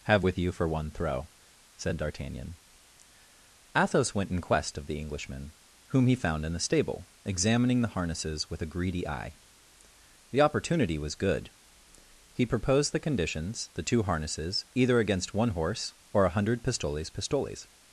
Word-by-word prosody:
"Have 105 -3 +6
with 95 0 +2
you 90 -1 0
for 85 - -1
one 80 -1 -2
throw!" 65 -3 -3 0.5
said - - -3
D'Artagnan. 65 +8 -7 1.2
Athos - - +4
went 100 -3 -1
in 90 - 0
quest 80 - 0
of 75 - -9
the 75 - -4
Englishman, 75 -2 -9 0.4
whom 130 -2 +4
he 125 - +6
found 80 -9 -1
in 80 - -4
the 85 - -4
stable, - - +1 0.2
examining 115 +6 +4
the 115 -2 -1
harnesses 80 -3 -3
with 85 - -9
a 80 -3 -5
greedy 90 +1 -3
eye. - - -7 1.0
The 135 - +5
opportunity 150 - +3
was 75 0 -5
good. - - 0 0.8
He 125 - +1
proposed 135 +4 +2
the 160 - +2
conditions, 115 - -2
the - - -6
two 120 -2 +3
harnesses, 80 0 -1
either 125 -1 +5
against 100 -5 +1
one 115 +4 +3
horse 80 -7 -2 0.2
or - - +6
a - - +2
hundred 115 +3 +1
pistoles 80 - -2
pistoles. - - -3
90 Hz, 160 wpm, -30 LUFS, 80-120 Hz, 1.2 s, Have